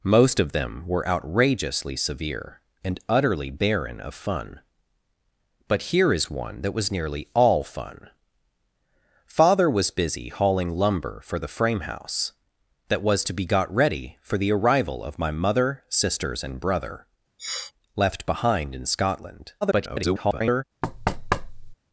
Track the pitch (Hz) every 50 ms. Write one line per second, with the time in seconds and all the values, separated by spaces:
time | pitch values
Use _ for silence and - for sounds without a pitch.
0 | - 95 104 113 127 131 - - 90 73 - 78 65 58 55 107 87 87 90 87
1 | - - 92 80 - 73 85 110 127 139 131 98 78 67 - - - 71 67 -
2 | - - 71 - 80 76 67 53 - - - _ _ _ _ _ - 95 90 -
3 | _ - 113 131 139 127 95 73 69 69 69 - 101 104 110 90 67 60 60 53
4 | 50 71 - - - 104 92 69 55 50 - - _ _ _ _ _ _ _ _
5 | _ _ _ _ _ _ _ _ _ _ _ _ _ _ 107 101 - - - 180
6 | 185 160 101 78 71 - 73 65 58 55 52 58 69 98 - 113 104 - 101 90
7 | 80 76 71 73 73 _ _ 120 123 117 95 76 67 - - 69 57 - - -
8 | - - _ _ _ _ _ _ _ _ _ _ _ _ _ _ _ _ _ _
9 | _ _ _ _ _ _ - - 156 175 196 190 180 160 117 101 95 - _ -
10 | 87 80 - - 60 64 - - 101 98 95 92 90 87 82 87 98 104 101 87
11 | - 60 52 52 - - - 82 76 76 - - 117 113 117 101 82 - - -
12 | - - - - - - _ _ _ _ _ _ _ _ _ _ _ _ 107 85
13 | 98 107 101 98 - - 90 90 95 82 104 95 92 - 92 113 143 151 87 69
14 | 64 62 - _ _ - 110 98 98 101 104 101 98 120 135 139 113 - - 58
15 | 52 69 76 - 82 78 76 80 87 98 107 127 127 131 139 - _ _ - -
16 | - 95 - - - 71 60 58 - 69 67 64 - 90 95 85 64 55 - -
17 | - _ _ _ _ _ _ _ - - - - - - _ _ _ _ _ -
18 | 101 95 - - - - 80 - - 117 110 85 76 69 65 65 - - - -
19 | 101 95 92 - - 92 - 80 80 - - _ 208 190 - 104 - - 113 -
20 | 87 87 95 - - 104 - - 110 117 120 131 135 _ _ _ - - - -
21 | - - - - - - - - - - - - - - - _ _ _